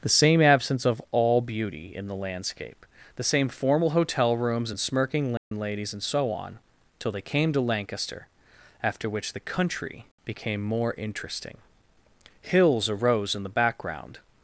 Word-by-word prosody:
The - - -3
same 160 +2 +8
absence 135 -3 +5
of 120 -3 +2
all 120 +1 +4
beauty 105 -7 -6
in 95 +2 -8
the 100 - -7
landscape 95 -1 -7 0.3
the 125 - -5
same 135 +1 +3
formal 145 +6 +2
hotel 145 -8 +2
rooms, 120 -1 -1
and 100 -2 -7
smirking 130 +1 0
landladies 105 -2 -5
and 100 -1 -11
so 140 -1 0
on - - -9 0.4
till 115 - -3
they 100 - -6
came 150 +9 0
to 140 - +1
Lancaster, 115 -5 -3 0.5
after 110 - -2
which 105 -1 -5
the - - -10
country 180 -2 -4 0.2
became 105 -2 -5
more 115 +3 -1
interesting 105 -1 -7 0.8
hills 155 - +4
arose 105 -1 +1
in 100 - -7
the 95 - -8
background. 115 +3 -2
115 Hz, 155 wpm, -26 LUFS, 105-135 Hz, 0.8 s, same